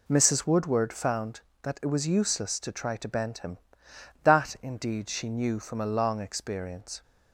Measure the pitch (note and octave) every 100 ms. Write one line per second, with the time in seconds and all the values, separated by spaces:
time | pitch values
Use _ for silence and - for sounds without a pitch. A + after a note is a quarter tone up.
0 | - C#3+ - C#3 - E3+ D#3+ A#2+ A2+ -
1 | C3+ A#2 A2 - _ _ C#3 - C#3+ C#3+
2 | D3+ F#3+ G3+ - G2+ - - - A#2+ A2+
3 | A2 A2+ A2+ A2+ E2+ F2+ _ _ - -
4 | - _ D#3 D#3 C3+ - C3 B2 A#2+ G#2+
5 | G2+ - A#2 A2+ A#2+ A2 - A2+ G#2+ A2
6 | A2+ G#2+ G2 - - G2 F#2 F2+ - -
7 | _ _ _